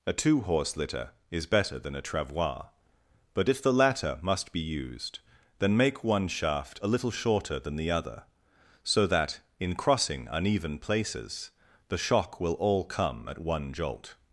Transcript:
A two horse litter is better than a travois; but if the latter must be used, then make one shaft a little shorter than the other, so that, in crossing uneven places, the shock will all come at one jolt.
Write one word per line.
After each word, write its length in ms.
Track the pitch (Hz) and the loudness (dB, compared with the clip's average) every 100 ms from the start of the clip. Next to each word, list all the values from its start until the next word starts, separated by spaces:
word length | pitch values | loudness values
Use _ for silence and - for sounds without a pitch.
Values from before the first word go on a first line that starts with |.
| - | -2
A 60 | |
two 280 | 87 151 151 | 2 4 4
horse 340 | 92 80 71 | 4 2 2
litter 360 | 78 73 62 62 _ _ | -4 -4 -4 -8 _ _
is 160 | 85 | -6
better 320 | 78 107 95 65 | 2 2 2 -6
than 180 | 73 | -8
a 60 | 69 | -8
travois; 680 | - 80 67 76 80 64 - _ _ _ _ _ _ | -4 -4 -2 -2 -2 -2 -14 _ _ _ _ _ _
but 140 | - 95 | 0 2
if 140 | 131 | 2
the 100 | 135 | 2
latter 460 | 127 135 127 82 67 | 4 4 2 -4 -4
must 300 | 90 95 - | -2 -2 -2
be 80 | 85 | -4
used, 600 | 80 76 64 60 - - _ _ _ _ | -4 -4 -6 -10 -12 -14 _ _ _ _
then 180 | 98 107 | 2 4
make 260 | 135 135 | 2 2
one 240 | 113 101 92 | 2 2 2
shaft 520 | - 80 73 69 - | -2 0 -2 -6 -6
a 60 | 104 | 0
little 240 | 120 123 | 0 0
shorter 480 | - 117 104 - 71 | -2 2 2 0 -6
than 160 | 76 | -4
the 160 | 76 80 | -4 0
other, 320 | 85 69 55 - _ _ _ _ _ | 0 -2 -12 -18 _ _ _ _ _
so 240 | - - 98 | 0 2 4
that, 340 | 87 73 - _ _ | 4 2 -4 _ _
in 160 | 90 | -4
crossing 540 | 87 - 131 - 69 58 | 0 2 2 2 -4 -6
uneven 480 | 76 98 104 80 73 | -2 0 0 -2 -6
places, 720 | - 107 107 67 53 - - _ _ _ _ | -2 0 0 -6 -10 -12 -14 _ _ _ _
the 80 | 92 | -4
shock 420 | - 117 90 - | 2 2 2 -2
will 140 | 87 | -2
all 300 | 85 104 98 | 2 2 2
come 420 | 85 - 85 58 57 | 0 -2 -2 -2 -10
at 100 | - | -6
one 340 | 80 80 69 | -2 -2 -4
jolt. 420 | 64 76 55 - - _ | -4 -4 -4 -14 -20 _